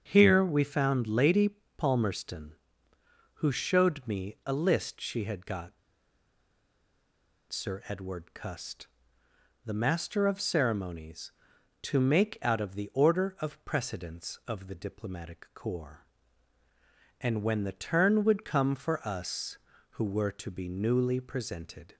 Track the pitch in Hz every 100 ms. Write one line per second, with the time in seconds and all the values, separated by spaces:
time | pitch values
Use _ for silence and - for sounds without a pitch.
0 | - 202 196 190 190 147 139 147 139 135
1 | 107 110 147 190 202 - _ - 147 127
2 | 107 - - 82 78 78 _ _ _ _
3 | _ _ _ _ 151 127 - 185 185 139
4 | 113 98 95 - - 139 180 127 - -
5 | - 120 104 98 - 92 85 _ _ _
6 | _ _ _ _ _ _ _ _ _ _
7 | _ _ _ _ _ - - 95 - 98
8 | 92 90 82 - 101 85 - - - _
9 | _ _ _ _ _ _ 113 107 120 165
10 | - 208 202 196 - 160 123 107 90 85
11 | 80 78 - _ _ _ _ _ - 139
12 | 131 160 214 - 120 113 104 98 101 131
13 | 151 170 190 - 151 - - 139 - 95
14 | 87 85 - - - 104 95 92 101 -
15 | 101 90 82 82 - - 113 87 76 76
16 | _ _ _ _ _ _ _ _ _ _
17 | _ _ 123 110 107 110 101 - - 165
18 | 196 214 208 208 - 147 135 139 - 160
19 | 110 92 90 - - - _ _ _ -
20 | 107 101 104 - - 92 90 92 107 123
21 | 127 127 127 131 110 85 80 - 78